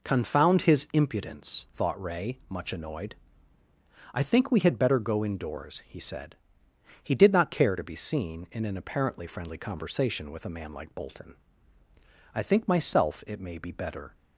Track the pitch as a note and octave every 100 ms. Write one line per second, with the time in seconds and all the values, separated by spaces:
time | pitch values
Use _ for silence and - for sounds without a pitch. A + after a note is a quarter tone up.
0 | - C3 A2+ D3 E3 F#3 - D3+ - D#3
1 | C#3+ G#2 - D2+ - - - - F2+ F2+
2 | F#2 E2+ G#2 B2+ - F#2 - F2+ D#2+ D#2
3 | G#2 - _ _ _ _ _ _ _ _
4 | - - C3+ B3 C4 A3+ F3+ A#2 B2+ C3
5 | A2 G#2+ G#2+ G2 E2 D2 C#2+ - - F2
6 | - D2+ D2+ - _ _ _ _ _ -
7 | - C3 G3 F#3+ D#3+ - A#2+ F2+ D2 D#2+
8 | - D#3 E2+ E2 F2 A2+ A2 F#2+ - C#3
9 | C3+ - E2+ - E2+ D#2+ - F2 E2 -
10 | C3 - D2 D#2+ F#2+ E2 D#2 C#2+ D2+ -
11 | C#2 - - - _ _ _ _ _ _
12 | _ _ _ A2+ - G#3+ G#3+ F3 - -
13 | D#2+ - - G#2 F#2 E2+ F2 D#2+ E2+ D2+
14 | D2 _ _